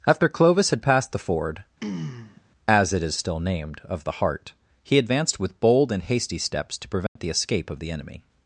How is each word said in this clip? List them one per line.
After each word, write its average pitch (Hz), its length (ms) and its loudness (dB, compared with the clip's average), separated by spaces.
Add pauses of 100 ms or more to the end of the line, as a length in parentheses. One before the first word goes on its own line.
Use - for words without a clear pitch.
After 160 200 4
Clovis 175 440 4
had 117 100 0
passed 135 300 2
the - 80 -6
ford, 80 440 -4 (1040)
as 104 240 4
it 92 100 0
is 80 140 -2
still 82 240 -4
named, 82 440 -4
of 87 200 -6
the - 80 -2
Hart, - 400 -2 (300)
he - 160 2
advanced 131 420 -2
with 92 180 -4
bold 123 320 4
and 95 120 -2
hasty 87 360 -4
steps - 400 -6
to - 100 -16
prevent 95 320 -6
the 87 100 -4
escape - 400 -4
of 73 80 -8
the 80 120 -8
enemy. 73 320 -10 (220)